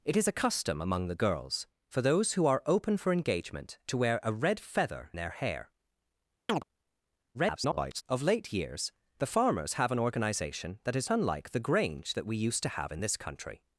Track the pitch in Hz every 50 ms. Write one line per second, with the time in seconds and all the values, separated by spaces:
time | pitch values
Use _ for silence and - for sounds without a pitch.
0 | _ - 156 214 208 208 - - - 247 - - - - 78 76 80 92 90 90
1 | 92 87 87 - 117 104 87 69 64 67 - - - _ _ _ _ _ - 135
2 | 120 135 151 185 220 - - 190 165 143 131 131 - - 175 208 - 214 208 190
3 | - 185 180 175 160 - 98 87 82 - - 71 69 - - _ _ - - 123
4 | 123 117 117 113 - 113 110 110 135 175 220 - - - - 208 175 - 76 64
5 | - - - 85 85 82 - - 135 117 80 60 - _ _ _ _ _ _ _
6 | _ _ _ _ _ _ _ _ _ - 220 - - _ _ _ _ _ _ _
7 | _ _ _ _ _ _ _ 123 165 - 151 - - 139 - - 69 67 - -
8 | - - 131 127 139 170 220 233 - - - 95 80 60 69 - - - _ _
9 | _ _ _ _ 135 - - 220 247 262 - 90 76 71 - - 127 120 127 120
10 | 117 120 - 123 110 107 104 - 87 76 - - - 85 95 - _ 123 123 135
11 | - - 220 233 185 104 76 76 - - - 123 117 135 156 214 190 95 76 69
12 | - - - 110 78 104 113 110 110 113 - - - 107 - - 71 73 78 78
13 | 101 110 - - - 78 69 - - - 50 - _ _ _